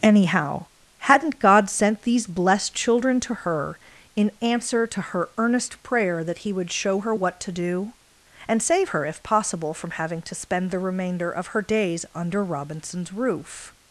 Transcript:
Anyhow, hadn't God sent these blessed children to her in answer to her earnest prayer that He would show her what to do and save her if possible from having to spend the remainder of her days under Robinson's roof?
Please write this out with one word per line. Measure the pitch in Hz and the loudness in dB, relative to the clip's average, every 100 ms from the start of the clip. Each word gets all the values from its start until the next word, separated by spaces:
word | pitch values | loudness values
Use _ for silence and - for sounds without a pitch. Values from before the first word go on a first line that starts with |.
Anyhow, | 220 208 175 175 147 - - _ _ _ | 8 8 6 2 -2 -6 -10 _ _ _
hadn't | - 277 320 - | 4 6 6 4
God | 202 202 202 | 6 8 6
sent | - 208 220 | 0 0 2
these | - 240 | 0 0
blessed | 208 170 180 196 - | 0 0 2 2 0
children | - - 233 254 254 | -2 2 2 2 0
to | - | -2
her | 220 180 156 151 156 - - - | -4 -2 -2 -4 -10 -18 -20 -8
in | - 208 - | 0 0 0
answer | 233 240 - 233 226 | -2 -2 0 -2 0
to | - | -4
her | - 180 165 - | -4 -4 -2 0
earnest | 233 247 - - | 0 0 -2 -12
prayer | - 240 190 170 | -2 0 2 0
that | 160 170 | -4 -4
He | 208 | -4
would | 190 175 | -4 -4
show | - 202 190 | -2 0 0
her | 214 | -2
what | 220 185 - | 0 -2 -4
to | - | -8
do | 175 175 180 208 - _ _ _ - - | -4 -4 -4 -6 -12 _ _ _ -16 -2
and | 220 | -2
save | - 349 381 | 2 2 2
her | 160 | -2
if | 147 160 | -4 -8
possible | - 214 - 175 156 | 0 0 0 -6 -6
from | 160 170 | -6 -8
having | 160 160 165 | -6 -4 -6
to | - | -8
spend | - - 180 185 | -12 -4 -2 -2
the | 185 | -2
remainder | 185 185 185 180 175 | -2 -2 -4 -4 -4
of | - 180 | -6 -4
her | 214 | -4
days | 202 220 190 165 - | 0 0 0 -2 -6
under | 160 170 196 | -6 -4 -2
Robinson's | 190 147 147 156 - 180 175 | -2 -4 -6 -10 -8 -8 -8
roof? | 196 254 180 - - - - _ | -4 -2 -2 -8 -18 -18 -20 _